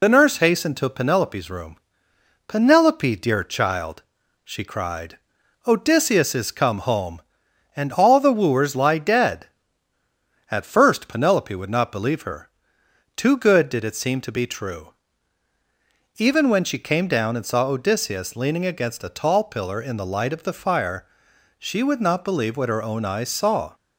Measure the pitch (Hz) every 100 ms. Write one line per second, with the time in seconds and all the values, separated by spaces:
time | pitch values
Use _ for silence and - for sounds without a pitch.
0 | 202 254 294 - 165 175 165 139 131 -
1 | 127 185 160 101 87 90 80 78 _ _
2 | _ _ _ _ - 214 240 320 320 320
3 | 135 107 117 107 95 - 101 92 80 -
4 | _ _ _ _ - - 101 110 90 82
5 | 82 - _ _ _ _ - 226 294 320
6 | - 202 143 127 107 - 131 104 127 107
7 | 90 82 _ _ _ _ _ - 143 151
8 | 208 269 277 220 180 131 143 127 143 160
9 | 151 233 180 85 - _ _ _ _ _
10 | _ _ _ _ _ 107 - 214 269 -
11 | - 113 156 180 - 95 95 117 120 104
12 | 113 156 - 76 - _ _ _ _ _
13 | _ - 240 269 220 190 147 120 107 -
14 | 127 131 123 120 120 - 98 82 - _
15 | _ _ _ _ _ _ _ _ _ _
16 | _ - 233 302 277 202 175 135 - 156
17 | 185 123 110 120 101 123 131 135 190 214
18 | - 95 90 - 135 165 185 165 117 -
19 | 92 - 151 196 214 117 92 101 131 110
20 | 92 98 123 156 - - - 170 90 92
21 | _ _ _ _ _ _ - 196 269 277
22 | 185 185 190 175 110 123 123 110 110 113
23 | 101 101 123 - 208 190 78 _ _